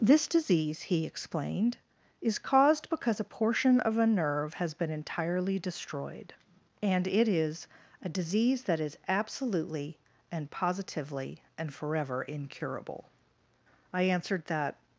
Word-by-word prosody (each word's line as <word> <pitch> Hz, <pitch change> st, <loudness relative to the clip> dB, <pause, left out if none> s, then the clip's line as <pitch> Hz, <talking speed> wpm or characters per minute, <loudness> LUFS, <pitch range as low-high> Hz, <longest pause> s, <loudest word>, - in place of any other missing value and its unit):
This 295 Hz, +7 st, +8 dB
disease, 170 Hz, -, +2 dB
he 165 Hz, -3 st, +1 dB
explained, 195 Hz, +12 st, -2 dB, 0.5 s
is 225 Hz, -3 st, +1 dB
caused 290 Hz, +3 st, +5 dB
because 235 Hz, -10 st, 0 dB
a 215 Hz, -, -5 dB
portion 250 Hz, +3 st, +4 dB
of 225 Hz, -1 st, +1 dB
a 225 Hz, -, +5 dB
nerve 150 Hz, -7 st, +1 dB
has 170 Hz, -3 st, -2 dB
been 170 Hz, 0 st, -2 dB
entirely 175 Hz, +5 st, -1 dB
destroyed, 165 Hz, -, -7 dB, 0.5 s
and 185 Hz, -3 st, +2 dB
it 220 Hz, +5 st, +4 dB
is 160 Hz, -4 st, 0 dB, 0.3 s
a 185 Hz, -, -5 dB
disease 215 Hz, +10 st, +1 dB
that 170 Hz, -9 st, +1 dB
is 150 Hz, -1 st, -4 dB
absolutely 180 Hz, -, -2 dB, 0.3 s
and 155 Hz, -4 st, -5 dB
positively 155 Hz, -8 st, -4 dB
and 160 Hz, -2 st, -5 dB
forever 150 Hz, -3 st, -3 dB
incurable. 145 Hz, -2 st, -8 dB, 0.8 s
I 180 Hz, 0 st, +1 dB
answered 185 Hz, -1 st, +1 dB
that 155 Hz, -4 st, -2 dB
180 Hz, 130 wpm, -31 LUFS, 155-220 Hz, 0.8 s, This